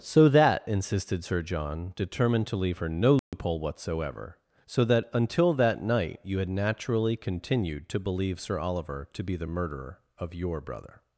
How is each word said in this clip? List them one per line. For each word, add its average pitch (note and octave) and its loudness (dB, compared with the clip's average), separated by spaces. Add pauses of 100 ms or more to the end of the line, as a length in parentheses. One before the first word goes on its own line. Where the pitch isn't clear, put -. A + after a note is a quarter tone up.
"So D#3 8
that," C#3 6
insisted G2 -2
Sir F2 -2
John, E2 -4
determined A2+ 0
to - -6
leave F#2 -2
her E2 -2
no F#2 4
loophole F2 -2
whatsoever, D2+ -6 (260)
"so B2 2
that A#2 2
until D#3+ 2
that A#2 2
night G#2 -2
you F#2+ -2
had F#2+ -2
naturally A2 0
continued F2 -4
to G#2+ -4
believe F#2+ -2
Sir - -4
Oliver D#2 -6
to - -10
be F#2 -2
the E2 -6
murderer D#2 -6 (180)
of E2+ -8
your E2+ -4
brother?" A1 -14 (180)